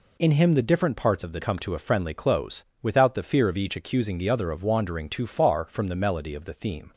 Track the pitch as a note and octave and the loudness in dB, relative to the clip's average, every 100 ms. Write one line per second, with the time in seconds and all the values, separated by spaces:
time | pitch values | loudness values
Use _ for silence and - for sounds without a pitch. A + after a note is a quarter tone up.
0 | _ _ E3 D3 F3 D3 A2+ E3 F3 A2+ | _ _ 2 4 6 4 4 2 2 0
1 | A#2 F#2+ F2+ E2 - F#2+ - D#2+ - A2 | 0 0 -4 -6 -4 -4 -4 -6 0 0
2 | E2 D2+ C#3 F2+ A#1 - _ _ A#2 C3 | 0 -2 0 0 -2 -8 _ _ 0 4
3 | C3 A2 - C#3+ G#2+ F2 G2 F#2 - C3 | 4 2 0 2 2 0 -4 -6 -2 -2
4 | G#2+ F2 F#2 B2 F2 D#2 G2 A2 F#2+ E2 | -2 -2 -2 -2 -2 -4 0 0 0 -6
5 | D2+ - A#2 - D3+ D#2+ E2 - G2 F2+ | -6 -6 -6 2 2 2 -4 -4 -4 0
6 | G2+ E2+ D2+ D2 D#2 - A2+ D#2 D#2 | -2 -2 -6 -10 -12 -8 -6 -6 -12